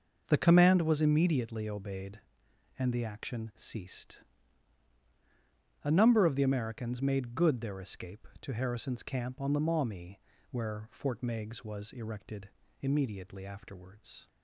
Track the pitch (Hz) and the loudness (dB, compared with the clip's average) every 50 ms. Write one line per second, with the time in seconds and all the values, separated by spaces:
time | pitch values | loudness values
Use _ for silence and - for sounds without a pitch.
0 | _ _ _ _ _ - 156 - - 170 175 180 175 185 185 180 165 160 160 143 | _ _ _ _ _ 0 0 4 6 8 10 10 10 8 8 6 4 2 2 4
1 | 156 151 151 156 170 175 165 127 117 110 113 110 107 107 104 101 101 104 98 95 | 4 4 6 4 4 4 2 0 -2 -2 -4 -4 -4 -4 -4 -4 -6 -6 -6 -6
2 | 95 98 101 - _ _ _ _ _ _ _ _ _ _ _ - 131 127 117 120 | -8 -10 -12 -14 _ _ _ _ _ _ _ _ _ _ _ -2 0 0 0 0
3 | 117 110 104 - - - 127 117 113 110 _ - - - - 110 90 92 - - | -2 -4 -6 -8 -8 -6 -6 -6 -6 -8 _ -12 -14 -8 -8 -8 -8 -8 -12 -14
4 | - _ - - - _ _ _ _ _ _ _ _ _ _ _ _ _ _ _ | -12 _ -18 -20 -20 _ _ _ _ _ _ _ _ _ _ _ _ _ _ _
5 | _ _ _ _ _ _ _ _ _ _ _ _ _ _ _ _ - 143 156 175 | _ _ _ _ _ _ _ _ _ _ _ _ _ _ _ _ 0 2 4 6
6 | 214 240 233 220 190 160 135 139 139 131 139 127 113 113 110 - 123 117 120 117 | 6 6 6 6 4 4 4 4 2 2 2 2 0 -4 -4 -4 -4 -4 -2 -2
7 | 135 139 135 135 127 120 117 139 175 165 135 117 117 107 98 95 92 - - - | 0 0 0 0 -2 -4 0 2 2 2 2 0 -4 -6 -6 -6 -8 -8 -8 -8
8 | - 87 98 - - - - - - - 120 110 131 123 120 120 - 139 127 120 | -10 -12 -12 -14 -16 -20 -20 -12 -10 -8 -4 -4 -2 -2 -4 -4 -4 -4 -6 -6
9 | - - - 127 120 127 127 - 135 139 147 143 156 160 165 160 135 117 101 90 | -6 -6 -4 -4 -4 -6 -6 -6 -2 0 0 0 0 0 0 0 0 -2 -4 -8
10 | 87 87 98 _ _ _ _ _ _ _ - 120 113 110 107 104 107 - - - | -10 -14 -16 _ _ _ _ _ _ _ -6 -4 -4 -4 -4 -6 -10 -12 -16 -6
11 | - 135 120 117 - 120 117 113 107 110 113 - - 107 107 104 104 - - 123 | -4 -4 -4 -2 -4 -4 -4 -4 -6 -8 -10 -10 -8 -8 -8 -8 -8 -10 -10 -8
12 | 113 110 110 98 _ - 107 101 101 98 _ _ _ _ _ _ - 135 143 151 | -8 -6 -8 -8 _ -10 -10 -10 -10 -14 _ _ _ _ _ _ -2 0 0 0
13 | 139 113 104 95 90 - - 98 95 98 101 98 - - 98 90 92 90 98 107 | 0 -2 -4 -8 -10 -10 -10 -10 -10 -10 -10 -12 -12 -14 -16 -14 -14 -18 -20 -20
14 | - - - - - _ _ _ | -18 -18 -18 -18 -18 _ _ _